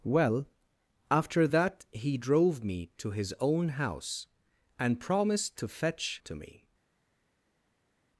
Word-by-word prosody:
"Well, 135 -1 +3 0.6
after 160 +2 +4
that 170 +5 +2
he 135 +5 -2
drove 145 +2 +3
me 90 -4 -5
to 110 - -6
his 100 -2 -4
own 160 +6 +2
house, 145 -1 -4 0.5
and 120 -1 +1
promised 205 - +1
to - - -5
fetch 160 0 -3
To 80 - -10
me!" 75 - -17
145 Hz, 115 wpm, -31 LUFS, 120-165 Hz, 0.6 s, after